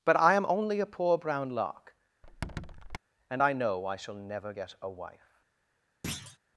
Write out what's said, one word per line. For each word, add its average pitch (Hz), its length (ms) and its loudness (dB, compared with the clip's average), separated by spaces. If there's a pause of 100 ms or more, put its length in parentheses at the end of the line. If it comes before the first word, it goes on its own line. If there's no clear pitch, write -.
But 165 140 6
I 165 160 8
am 196 140 4
only 208 320 2
a 196 80 0
poor 175 320 2
brown 143 320 -2
Lark, 110 440 -4 (1300)
and 127 140 0
I 139 140 4
know 98 320 0
I 95 100 -4
shall 104 180 -12
never 104 380 -8
get 101 320 -12
a 95 80 -8
wife." 87 460 -16 (1200)